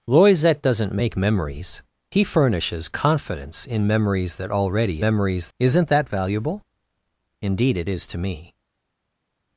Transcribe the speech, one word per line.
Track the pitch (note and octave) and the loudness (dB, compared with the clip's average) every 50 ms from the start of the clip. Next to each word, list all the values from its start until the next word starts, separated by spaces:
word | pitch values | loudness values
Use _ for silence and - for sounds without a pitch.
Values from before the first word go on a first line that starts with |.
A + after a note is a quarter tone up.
| _ | _
Loisette | - A#2+ D#3 F#3+ G#3 G3 D#3 D3+ E3 D3+ - - | 4 6 6 8 6 6 4 4 2 2 2 0
doesn't | C3+ A#2 G2+ A2 F#2+ G2 | 0 2 2 0 -2 0
make | G2+ B2 A2+ - | -2 -2 0 0
memories, | F#2+ F#2 G#2 A2 F#2+ D#2+ C#2+ C#2+ D2 F2 - - - _ _ _ _ _ _ | 0 2 2 2 0 -2 -4 -6 -8 -8 -8 -10 -10 _ _ _ _ _ _
he | - G3 G#3 | 0 0 0
furnishes | - - E3 C#3+ B2+ G#2 E2+ - - F2+ E2 D#2+ - | 2 2 2 2 4 2 0 -2 -4 -6 -6 -6 -6
confidence | - - - D3 D#3 C#3+ - - F2+ D2 C#2 C#2+ - - - | -6 -2 0 0 0 0 -2 -6 -8 -8 -8 -10 -10 -10 -8
in | - A#2+ G#2+ G#2 | -4 -2 0 0
memories | G#2 G#2+ A2 G#2+ G#2 G2 F#2+ F#2 F2 - | 2 2 2 2 0 0 0 -2 -4 -6
that | - F#2+ G2 | -8 -6 -4
already | G2+ G2+ G2+ F#2+ F#2 G#2+ A#2 G2+ E2 D#2 | -2 -2 0 0 0 0 0 -2 -2 0
memories. | G#2 A2 A2 G#2 G2+ F#2+ F#2 F2+ F2 - _ | 0 0 2 2 2 0 0 -2 -4 -8 _
Isn't | _ B2 C3 B2 F3 E3+ | _ 0 2 2 2 2
that | - D3 D3 D3 | 2 0 0 0
valuable? | - - G2 F#2 F#2 G2+ G#2+ A2+ D3 F#3+ G#3+ _ _ _ _ _ _ _ _ _ _ _ _ _ _ _ _ | -2 -4 -2 -2 -2 -2 -2 -4 -6 -8 -8 _ _ _ _ _ _ _ _ _ _ _ _ _ _ _ _
Indeed | - G2 F#2+ F#2 A#2+ C3+ A2+ | -4 -2 0 2 2 2 2
it | F2+ E2 | 0 -2
is | G2 F#2+ F2 - | -2 -4 -4 -6
to | - - | -8 -6
me. | F2 F2+ G2 F2 D2+ E2 - _ _ _ _ _ _ _ _ _ _ _ _ _ _ _ _ _ _ _ _ _ | -4 -4 -4 -6 -8 -12 -20 _ _ _ _ _ _ _ _ _ _ _ _ _ _ _ _ _ _ _ _ _